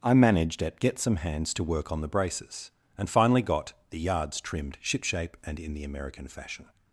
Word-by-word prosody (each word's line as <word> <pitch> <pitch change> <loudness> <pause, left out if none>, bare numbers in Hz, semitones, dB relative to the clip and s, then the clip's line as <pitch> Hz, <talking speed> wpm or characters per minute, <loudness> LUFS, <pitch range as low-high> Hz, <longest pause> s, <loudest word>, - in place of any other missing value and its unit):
I 120 0 +5
managed 95 -12 +6
at 80 - -6
get 130 0 +2
some 120 -4 +2
hands 80 -1 -2
to - - -1
work 80 -2 -3
on 80 -1 -3
the 75 - -4
braces, 90 +2 -3 0.3
and - - -4
finally 120 +2 +6
got - - -2 0.2
the 80 - -8
yards 80 -4 -1
trimmed 70 -4 -7
shipshape 85 0 -2
and 75 -2 -8
in 80 -2 -8
the 75 - -9
American 70 -2 -10
fashion. - - -11
80 Hz, 200 wpm, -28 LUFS, 75-100 Hz, 0.3 s, managed